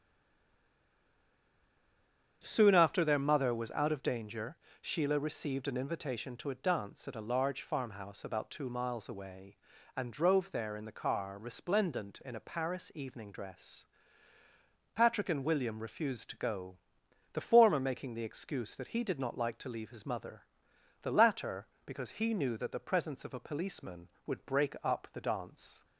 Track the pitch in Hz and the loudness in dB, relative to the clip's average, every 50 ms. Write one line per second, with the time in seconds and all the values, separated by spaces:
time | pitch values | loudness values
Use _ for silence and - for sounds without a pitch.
0 | _ _ _ _ _ _ _ _ _ _ _ _ _ _ _ _ _ _ _ _ | _ _ _ _ _ _ _ _ _ _ _ _ _ _ _ _ _ _ _ _
1 | _ _ _ _ _ _ _ _ _ _ _ _ _ _ _ _ _ _ _ _ | _ _ _ _ _ _ _ _ _ _ _ _ _ _ _ _ _ _ _ _
2 | _ _ _ _ _ _ _ _ - - - - 214 202 190 180 170 160 - - | _ _ _ _ _ _ _ _ -12 -4 4 8 8 10 10 10 8 8 6 2
3 | 165 147 147 139 139 147 151 139 135 123 120 113 117 104 - - 147 156 156 135 | 4 4 2 2 4 4 4 4 4 2 2 0 -4 -4 0 0 0 0 0 0
4 | - 143 127 117 110 104 110 113 110 123 165 _ _ - - _ - - - 175 | 0 -2 -2 0 -4 -6 -6 -6 -6 -6 -8 _ _ -20 -20 _ -10 -6 -2 0
5 | 147 143 147 147 139 156 - - - 151 135 135 127 143 120 123 131 139 165 156 | 2 2 2 2 0 -2 -4 -4 -2 -2 -2 0 -2 -2 -2 -2 -2 -2 -4 -4
6 | - 151 123 113 - 131 123 - - 147 131 - - 185 180 113 104 101 - - | -4 -4 -4 -4 -6 -8 -10 -6 -6 -6 -6 -2 0 0 0 0 -2 -6 -10 -10
7 | - 139 - 117 107 110 123 127 131 139 139 - - - 160 139 127 110 98 101 | -12 -8 -8 -6 -2 0 2 2 2 2 0 -4 -4 -2 -2 -2 -2 -4 -6 -8
8 | 98 101 101 - - 120 117 110 - _ - - 143 123 123 123 123 123 123 117 | -8 -10 -10 -10 -6 -4 -2 -2 -4 _ -8 -6 -6 -4 -2 -2 -2 -2 -2 -4
9 | - - 113 98 98 95 92 95 95 98 - _ _ _ - - - - _ 135 | -6 -8 -8 -8 -8 -10 -10 -12 -14 -16 -18 _ _ _ -20 -20 -20 -10 _ -6
10 | 127 120 110 - 160 180 196 190 175 - - 123 110 107 107 107 107 110 - - | -6 -6 -2 2 4 6 6 4 2 0 -4 -4 -2 -2 -4 -6 -6 -8 -10 -2
11 | - 143 123 104 98 98 98 101 107 123 - - _ - 185 214 202 170 123 117 | 0 0 0 0 -2 -4 -8 -8 -8 -8 -8 -6 _ 0 2 2 2 2 -2 -4
12 | 101 101 - - - 135 117 107 _ - - 170 160 165 180 180 - - - 160 | -6 -6 -12 -12 -10 -8 -8 -8 _ -8 -4 -4 -2 -2 -4 -4 -6 -8 -6 -6
13 | 135 131 - 123 110 104 98 - 101 95 92 - - - - - - _ _ _ | -8 -8 -8 -10 -12 -10 -8 -8 -10 -10 -10 -14 -16 -16 -16 -18 -20 _ _ _
14 | _ _ _ _ - - - - - - _ _ _ _ _ _ _ _ _ - | _ _ _ _ -20 -20 -20 -20 -20 -20 _ _ _ _ _ _ _ _ _ 4
15 | 233 240 - - - - 160 139 131 151 160 147 127 113 110 110 110 113 - - | 4 4 4 2 -2 0 -2 0 2 2 2 2 0 -2 -2 -4 -8 -8 -6 -4
16 | 160 139 127 113 - - - _ - 120 107 95 92 92 92 - _ _ _ _ | -4 -4 -4 -4 -8 -14 -8 _ -2 -2 -2 -2 -6 -8 -12 -18 _ _ _ _
17 | _ _ _ _ _ _ - - - - 226 233 233 214 165 135 131 135 127 - | _ _ _ _ _ _ -6 -6 2 8 10 10 10 10 8 4 2 0 -2 -2
18 | - 127 117 117 113 107 - - - - 151 131 110 - - - 127 - - 233 | -6 -6 -4 -4 -4 -4 -6 -10 -8 -4 -2 -2 -2 -4 -6 -10 -10 -4 -2 -2
19 | 233 196 170 135 135 120 - - 117 117 113 _ - 135 113 113 110 - 123 110 | 0 0 0 0 -2 -2 0 0 -2 -2 -2 _ -8 -6 -6 -6 -6 -8 -10 -10
20 | - 143 123 113 - - 107 107 - _ _ _ _ _ _ _ _ _ _ _ | -4 -4 -4 -4 -4 -8 -12 -14 -20 _ _ _ _ _ _ _ _ _ _ _
21 | - 131 123 170 226 226 - - - 117 95 95 104 _ _ _ _ - 135 - | -4 0 6 6 6 6 6 0 -4 -4 -4 -6 -8 _ _ _ _ -10 -6 -6
22 | 127 - - - 220 226 226 196 143 127 113 107 123 117 - 120 - - 190 180 | -6 -8 -4 -2 -2 0 0 0 0 0 0 -2 -4 -4 -4 -8 -2 0 0 0
23 | - 165 139 - - 123 - 123 _ - 156 143 185 196 - - - 98 87 87 | 0 -2 -8 -8 -8 -10 -10 -10 _ -6 -4 -4 -4 -4 -6 -6 -8 -8 -10 -10
24 | 87 - _ _ _ - 131 98 _ - 131 139 147 135 - - - 139 127 - | -14 -16 _ _ _ -6 -6 -6 _ 0 2 2 2 2 -2 -4 -2 -2 -2 -2
25 | - - - 123 104 123 110 98 90 92 - - - - - - _ _ _ | -4 -12 -12 -4 -2 -2 -2 -2 -4 -10 -14 -18 -18 -18 -18 -20 _ _ _